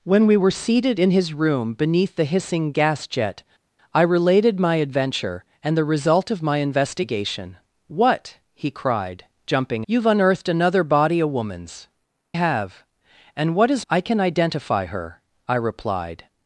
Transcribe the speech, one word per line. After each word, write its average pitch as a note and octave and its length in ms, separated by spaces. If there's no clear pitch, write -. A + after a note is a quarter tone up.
When G#3 220
we G#3+ 100
were F#3+ 160
seated A#3 460
in F#3 140
his F3 200
room C#3+ 440
beneath E3 400
the E3 100
hissing D#3+ 460
gas D3+ 340
jet, G#2+ 380
I D#3+ 100
related F3+ 540
my E3+ 200
adventure C3+ 680
and D#3 160
the D#3+ 60
result D#3 480
of F#3+ 100
my D3 180
investigation. B2+ 960
"What?" G#3+ 480
he D3 180
cried, G2 540
jumping. B2+ 420
"You've A3+ 180
unearthed F#3+ 420
another F3 360
body D3+ 340
a D#3+ 80
woman's?" G#2 640
"have. C#3+ 520
And E3 200
what A#3 160
is B3+ 160
I E3+ 100
can A3 200
identify D#3+ 680
her," E2+ 360
I B2 80
replied. G2 680